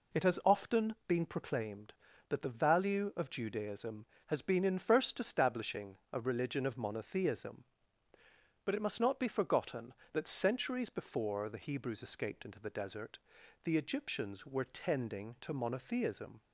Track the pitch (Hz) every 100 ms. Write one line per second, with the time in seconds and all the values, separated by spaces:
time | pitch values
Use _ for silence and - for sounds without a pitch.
0 | _ 165 185 180 - 202 - 233 220 220
1 | - 175 165 160 - 131 110 101 104 -
2 | - - _ 139 143 117 151 170 202 202
3 | 202 - 147 - 110 110 104 101 117 107
4 | - _ - 151 - 185 190 185 - 240
5 | - - 233 - 131 117 107 101 101 95
6 | _ 123 117 120 123 143 131 120 107 110
7 | - 185 180 110 - - - _ _ _
8 | _ - - _ _ _ - 208 208 -
9 | 233 - 233 - - 135 - 120 117 -
10 | - 156 151 - 190 247 - 254 240 -
11 | - 131 107 101 107 104 - 139 120 107
12 | - - 110 - - 98 104 107 98 104
13 | 113 - _ - - _ - 160 151 277
14 | - - 104 98 139 135 127 - - 139
15 | 117 101 107 120 - 143 117 127 - 240
16 | 180 101 - 110 _